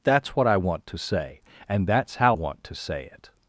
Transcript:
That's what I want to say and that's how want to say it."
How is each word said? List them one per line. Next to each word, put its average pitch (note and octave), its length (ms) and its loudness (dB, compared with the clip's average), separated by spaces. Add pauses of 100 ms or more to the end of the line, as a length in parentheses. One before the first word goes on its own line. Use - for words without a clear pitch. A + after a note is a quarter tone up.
That's C#3 320 2
what B2+ 120 2
I G#2 100 6
want F2 300 -2
to - 100 -12
say D2 440 -6 (280)
and G2+ 180 0
that's A2+ 300 0
how B2 220 2
want E2 340 -4
to D#2+ 100 -12
say C#2 360 -8
it." - 180 -20 (180)